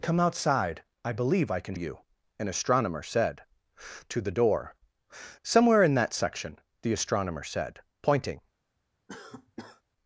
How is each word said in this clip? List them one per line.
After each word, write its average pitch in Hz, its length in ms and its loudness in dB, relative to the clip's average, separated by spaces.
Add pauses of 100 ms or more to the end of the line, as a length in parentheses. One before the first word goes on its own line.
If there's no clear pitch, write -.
"Come 170 180 0
outside; 139 640 0 (220)
I 117 60 -2
believe 123 400 0
I 92 80 -2
can 95 160 -8
you," 85 260 -8 (400)
an 107 80 -4
astronomer 98 560 0
said. 95 400 -2 (680)
To 120 100 -4
the 95 160 -4
door. 104 400 2 (680)
"Somewhere 233 400 6
in 151 120 6
that 123 180 2
section," - 480 -6 (220)
the 117 100 0
astronomer 95 520 -2
said, - 360 -8 (220)
pointing. 107 400 0 (1600)